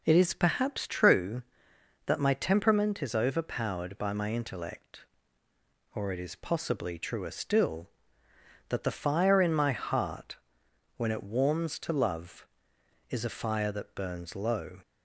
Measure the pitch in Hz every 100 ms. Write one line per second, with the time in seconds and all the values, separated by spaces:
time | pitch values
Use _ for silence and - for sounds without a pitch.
0 | - 165 180 - 170 - 269 - - -
1 | 208 110 90 123 - _ _ _ _ _
2 | - 156 139 139 - 202 220 208 208 202
3 | 131 113 123 147 160 131 110 90 90 95
4 | 104 104 104 117 113 90 85 - _ -
5 | - _ _ _ _ _ _ _ _ 113
6 | 101 90 90 - - 170 - 110 95 85
7 | - 110 87 - - 214 147 80 85 _
8 | _ _ _ _ - - _ 120 131 -
9 | 147 156 190 196 175 156 143 123 - 127
10 | 87 80 - - _ _ _ _ _ -
11 | 113 110 101 117 139 160 165 - - 151
12 | 110 82 85 - - _ _ _ _ _
13 | _ 123 113 - 113 107 104 101 - -
14 | 92 87 87 98 110 110 80 92 _ _